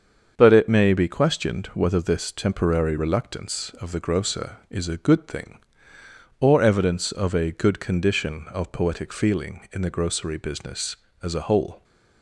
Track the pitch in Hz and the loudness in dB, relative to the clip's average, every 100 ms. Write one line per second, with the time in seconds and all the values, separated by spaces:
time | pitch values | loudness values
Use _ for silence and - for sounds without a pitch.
0 | _ _ _ - 117 110 - 110 101 92 | _ _ _ 6 8 8 6 4 4 4
1 | 87 - 156 - - 58 - 95 90 92 | 0 2 0 0 -4 -6 -8 -2 0 0
2 | 85 82 - - 101 - 87 82 80 78 | 0 -2 -4 -4 -4 0 0 0 0 -2
3 | 78 101 - - - - - - 85 85 | -2 -2 -4 -14 -10 -10 -10 -12 -8 -6
4 | - 87 104 - - - _ - 85 82 | -2 -2 -2 -8 -10 -14 _ -8 -6 -4
5 | - 160 - - - - _ _ _ - | 2 2 0 -14 -14 -20 _ _ _ -20
6 | - - _ _ 131 147 113 98 92 87 | -20 -20 _ _ 4 6 4 4 0 0
7 | - - 95 90 82 80 104 92 - 90 | -6 -4 -2 0 -2 0 0 0 -4 0
8 | 98 98 78 78 78 92 85 - 87 82 | 0 0 -6 -8 -10 -8 -8 -2 -4 -2
9 | - - 107 92 71 - - 95 90 87 | -10 -2 0 0 -6 -14 -12 -6 -4 -2
10 | 85 - 82 78 76 73 - - - - | -2 -4 -6 -8 -8 -10 -10 -10 -10 -10
11 | _ _ 90 82 - 107 - - _ _ | _ _ -6 -6 2 0 0 -12 _ _
12 | _ _ | _ _